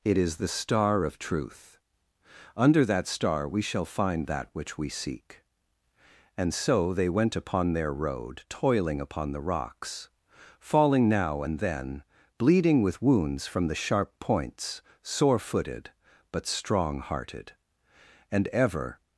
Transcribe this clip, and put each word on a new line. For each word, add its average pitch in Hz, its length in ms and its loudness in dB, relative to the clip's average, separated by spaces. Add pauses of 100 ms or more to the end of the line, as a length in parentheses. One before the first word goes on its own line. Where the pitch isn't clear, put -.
It 101 140 4
is 87 200 2
the 98 100 -4
star 104 560 0
of 76 160 -4
Truth. - 580 -8 (800)
Under 143 280 6
that 95 220 0
star 76 400 -2
we 104 140 -2
shall 98 240 -4
find 87 400 -2
that 71 260 -6
which - 240 -8
we 76 140 -4
seek.' - 540 -10 (920)
And 87 200 0
so 95 360 2
they 90 160 2
went 90 280 0
upon 90 380 0
their 78 200 -2
road, 65 560 -6
toiling 92 500 0
upon 71 320 -6
the 71 100 -6
rocks, 73 680 -6 (500)
falling 139 480 4
now 85 360 2
and 76 180 -4
then, 71 440 -4 (340)
bleeding 160 440 4
with 95 220 0
wounds 82 440 2
from 87 200 -2
the 78 80 -2
sharp - 460 -2
points, - 600 -4 (200)
sore 135 360 2
footed, 69 520 -6 (400)
but - 160 -4
strong 78 540 -2
hearted. 64 520 -8 (760)
And 101 180 2
ever 85 520 -2 (160)